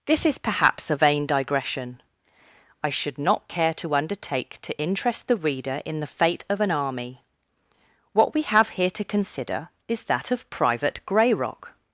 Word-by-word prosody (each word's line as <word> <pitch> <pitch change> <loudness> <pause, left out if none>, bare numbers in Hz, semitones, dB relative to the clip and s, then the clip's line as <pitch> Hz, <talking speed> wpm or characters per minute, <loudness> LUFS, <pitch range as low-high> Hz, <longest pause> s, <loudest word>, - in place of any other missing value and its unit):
This 310 +2 +4
is 300 -4 +3
perhaps 215 -5 +3
a 155 - +2
vain 145 0 +4
digression. 135 -3 -2 0.8
I 150 - 0
should 145 -1 -2
not 185 +9 +1
care 165 -2 +1
to 160 -2 -4
undertake 145 -3 -2
to - - -6
interest 195 +9 -1
the 245 - +4
reader 135 - -3
in 155 -1 -5
the 150 - -4
fate 165 +5 0
of 200 +1 -1
an 200 -4 +2
army; 130 -4 -4 0.9
what - - +4
we 310 0 +1
have 215 -1 +5
here 180 -1 +1
to 210 - -3
consider 190 - -3 0.2
is 230 -1 -2
that - - -1
of 250 0 -3
Private 120 +5 0
Grayrock. 220 +5 +1
160 Hz, 165 wpm, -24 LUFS, 140-210 Hz, 0.9 s, have